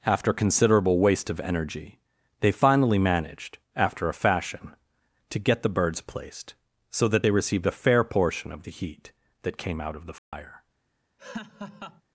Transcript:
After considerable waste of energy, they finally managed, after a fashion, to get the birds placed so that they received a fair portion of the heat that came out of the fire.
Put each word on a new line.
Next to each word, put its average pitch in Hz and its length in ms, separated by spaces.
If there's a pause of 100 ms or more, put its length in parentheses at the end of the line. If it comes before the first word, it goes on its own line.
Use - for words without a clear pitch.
After 104 300
considerable 101 640
waste 98 300
of 82 100
energy, 80 600 (400)
they 104 120
finally 135 460
managed, 87 600 (160)
after 90 340
a 78 60
fashion, - 560 (580)
to - 100
get 117 220
the 113 80
birds 87 320
placed - 540 (340)
so - 180
that 104 160
they 107 120
received 98 340
a 90 60
fair 120 320
portion 87 480
of 76 100
the - 80
heat - 400 (320)
that 87 140
came 82 240
out 78 160
of 85 100
the 87 80
fire. - 480 (1500)